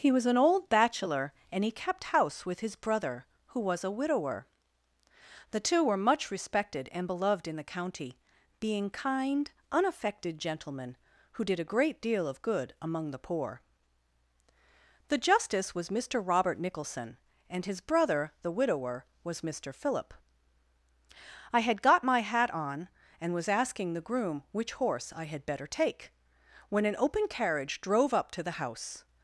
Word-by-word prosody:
He 285 - +7
was 255 -1 +4
an 245 0 +5
old 355 +8 +6
bachelor, 190 - +3 0.2
and 190 +3 0
he 220 - +2
kept 370 - -4
house - - +3
with 180 +1 -5
his 225 -2 -4
brother, 195 - -2 0.2
who 250 - -4
was 185 -5 -1
a 190 - -1
widower. 285 +9 -1 1.0
The 215 - 0
two 335 +9 +4
were 205 -3 +3
much 285 -3 +3
respected 200 -6 -2
and 180 +1 -4
beloved 185 0 0
in 160 -1 -6
the 150 - -10
county, 175 -8 -7 0.4
being 205 -2 -1
kind, 270 +4 -1 0.2
unaffected 210 - 0
gentlemen, 145 -6 -6 0.4
who 225 - -2
did 190 -4 0
a 170 +4 -5
great 270 +3 +3
deal 215 -10 0
of 135 - -10
good 220 -5 -1
among 160 -1 -4
the 130 - -8
poor. 165 +4 -5 1.5
The 290 - +4
justice 345 - +3
was 175 +1 -5
Mister 245 +2 0
Robert 180 -1 +3
Nicholson, 150 -9 -6 0.3
and 180 +1 -4
his 195 -3 -5
brother, 280 - +3
the 170 - -3
widower, 130 - 0 0.2
was 170 -1 -6
Mister 145 -3 -6
Philip. - - -3 1.4
I 235 - +6
had 230 -3 +2
got 290 +5 +8
my 255 -1 +5
hat 235 +2 +3
on, 155 +1 -5 0.3
and 170 +1 -2
was 170 +3 -2
asking 205 -4 +1
the 170 -1 -6
groom 190 - -2
which 225 +2 -3
horse 250 -4 -1
I 165 0 -8
had 150 -2 -9
better 140 -1 -4
take, 315 - -1 0.6
when 210 +1 +3
an 210 -2 +2
open 415 - +2
carriage 150 - -1
drove 230 +7 +4
up - - +2
to 175 - -6
the 175 -2 -4
house. 115 -2 -7
195 Hz, 165 wpm, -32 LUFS, 165-245 Hz, 1.5 s, got